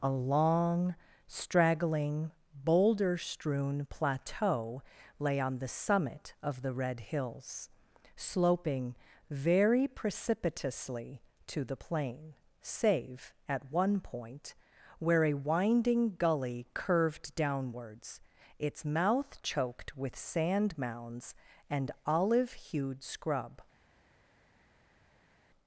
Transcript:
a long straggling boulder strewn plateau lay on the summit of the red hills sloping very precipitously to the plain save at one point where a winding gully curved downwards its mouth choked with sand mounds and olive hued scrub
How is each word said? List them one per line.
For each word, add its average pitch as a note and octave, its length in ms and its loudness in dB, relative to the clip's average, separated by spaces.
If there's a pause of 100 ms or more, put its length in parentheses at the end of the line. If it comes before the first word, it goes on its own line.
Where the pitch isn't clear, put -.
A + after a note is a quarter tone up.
a C#3 80 0
long E3 840 2 (320)
straggling D#3+ 1040 2 (220)
boulder F3+ 640 4
strewn C#3+ 680 -2
plateau C3 960 -2 (360)
lay C#3+ 220 0
on C3 180 0
the B2+ 100 -6
summit D3+ 760 -2
of B2+ 200 -4
the C3+ 100 -2
red B2+ 300 -4
hills B2+ 680 -6 (460)
sloping D#3+ 800 0 (340)
very F#3+ 580 4
precipitously C#3 1300 -4 (260)
to C#3 180 -4
the C3 100 -6
plain D3+ 640 -4 (260)
save C3 720 0 (140)
at C#3 240 -4
one F#3+ 280 2
point A#2+ 540 -10 (440)
where D#3+ 260 4
a D3+ 100 4
winding G#3+ 840 2
gully C3 560 0
curved E3 600 0
downwards B2 840 -4 (380)
its D3 260 -4
mouth F#3 580 0
choked - 540 -4
with C3 200 -4
sand F#3 600 0
mounds A#2+ 560 -8 (360)
and C#3 200 0 (160)
olive G#3+ 460 2
hued C3+ 500 -4
scrub B2+ 600 -4 (2000)